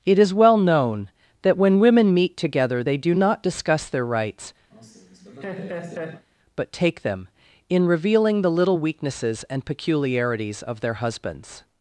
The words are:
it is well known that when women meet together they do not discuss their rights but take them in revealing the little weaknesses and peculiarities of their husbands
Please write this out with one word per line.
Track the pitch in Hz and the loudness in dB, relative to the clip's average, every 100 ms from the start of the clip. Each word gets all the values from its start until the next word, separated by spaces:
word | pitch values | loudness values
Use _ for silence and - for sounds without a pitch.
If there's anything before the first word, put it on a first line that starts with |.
it | - 196 | 2 4
is | 202 | 4
well | 196 226 220 | 6 6 6
known | 185 160 123 107 98 _ _ _ | 4 2 0 -4 -10 _ _ _
that | 190 180 | 0 2
when | 196 190 | 4 6
women | 233 233 208 | 6 6 4
meet | 180 185 | 2 0
together | - 160 139 127 123 | -2 -4 -2 0 -2
they | 120 139 | -2 -2
do | 165 | 0
not | 175 196 220 | 2 0 0
discuss | 185 - - 156 - | -4 -4 -2 -2 -2
their | 135 | -6
rights | 120 113 107 - - _ _ - - - _ - - 131 196 185 180 175 170 180 160 165 _ _ _ | -2 -2 -4 -8 -20 _ _ -20 -20 -20 _ -20 -20 -16 -14 -12 -10 -12 -12 -12 -12 -14 _ _ _
but | - 139 | -10 -10
take | - 175 - | -2 -2 -2
them | 107 95 95 _ _ _ _ | -8 -8 -12 _ _ _ _
in | 180 175 | 0 2
revealing | 170 185 220 220 208 | 0 2 2 2 0
the | 185 | 0
little | 165 180 175 | 2 2 0
weaknesses | 156 - 147 - 117 110 - | -2 -4 -8 -4 -4 -6 -8
and | 135 | -8
peculiarities | - 147 - 156 135 123 120 113 107 101 | -8 -8 -2 -2 0 -2 -2 -4 -6 -8
of | - 110 | -10 -6
their | 117 | -6
husbands | 110 117 - 92 73 - - _ _ | -4 -6 -4 -10 -12 -18 -20 _ _